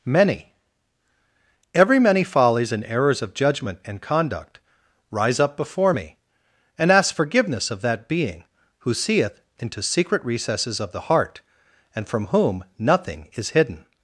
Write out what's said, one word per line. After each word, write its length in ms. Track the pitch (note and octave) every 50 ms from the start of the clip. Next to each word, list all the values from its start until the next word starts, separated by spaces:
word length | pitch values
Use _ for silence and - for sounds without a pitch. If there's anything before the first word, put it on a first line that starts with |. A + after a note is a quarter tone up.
| _
Many, 500 | B2 B2+ E3+ G3+ F#3 A2+ D#2 - _ _ _ _ _ _ _ _ _ _ _ _ _ _ _ _ _ _ _ _ _ _ _ _ _ -
every 240 | E3+ F#3+ G#3 C4+ C4+
many 240 | B3 G#3+ F#3+ F#3+ F3+
follies 480 | - - C#3 B2+ A#2+ A#2 A#2 A#2+ A2+
and 120 | A#2+ G#2 G#2+
errors 360 | - A2+ A#2+ C#3 C#3+ C3 -
of 140 | A2+ G2 -
judgment 440 | - C3+ C#3+ C#3+ - B2+ G#2+ F2+ - _
and 160 | - G2+ G2
conduct 580 | - - D3+ D#3+ E3 C#3+ G2 D#2+ D#2 _ _ - _ _ _ _ _ _ _ _ _ _
rise 280 | A2 G#2 G#2+ A#2+ B2+ -
up 160 | C#3+ C#3+ -
before 380 | - C#3+ - - F3+ F#3+ F#3+
me, 260 | E3+ A2 E2+ D#2 _ _ _ _ _ _ _ _ _ _ _ _ _
and 140 | - D#3+ F3
ask 220 | F#3+ G3 F3+ -
forgiveness 600 | - - D#3+ D3 G3 B3+ A#3+ F#3+ C3 G#2 - -
of 100 | A#2 F#2+
that 260 | F#2 A#2+ A2+ A2 -
Being, 360 | - D#3+ F3 D#3 G#2 D#2+ E2 - _ _ _ _ _ _ _
who 140 | _ B2+ A#2
seeth 480 | - - - A3 G3 A#2+ G2+ - _ _ _ _
into 240 | _ B2 A2+ - G#2+
secret 420 | G2+ - - F3 F3+ - G#3 F#3 -
recesses 560 | B2 A#2 A2+ - - A2 G2+ - B2 G#2 -
of 100 | G#2+ F#2+
the 100 | - F#2+
heart, 380 | - - D#3+ D#3 G#2 - _ - _ _ _ _ _ _ _ _ _ _ _
and 140 | A2+ G#2 -
from 180 | - A2 G#2
whom 380 | - - G#3 G3 C3 F#2 F#2 F#2 _ _
nothing 520 | - G#2+ B2 E3+ F#3+ - - D#2 D#2 D2+ - -
is 160 | - G#2 -
hidden. 340 | - D#3 D#3+ B2 G#2 D#2+ - _ _ _